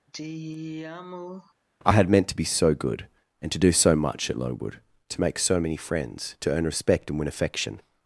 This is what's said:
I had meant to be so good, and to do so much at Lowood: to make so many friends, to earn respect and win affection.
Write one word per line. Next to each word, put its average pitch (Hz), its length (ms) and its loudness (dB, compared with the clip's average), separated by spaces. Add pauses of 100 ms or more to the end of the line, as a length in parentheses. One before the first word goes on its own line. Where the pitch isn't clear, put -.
(1800)
I 104 100 6
had 101 180 6
meant 98 180 4
to - 80 -8
be 82 80 -4
so 80 300 2
good, 64 340 -4 (340)
and 82 100 -6
to - 80 -4
do 90 120 8
so 82 240 6
much 73 340 -2
at - 60 -4
Lowood: 60 460 -6 (300)
to - 120 -6
make 85 160 2
so 92 240 2
many 80 160 -2
friends, - 640 -6
to - 100 0
earn 80 160 2
respect 80 460 2
and 73 80 -2
win 76 80 -2
affection. - 560 -4 (220)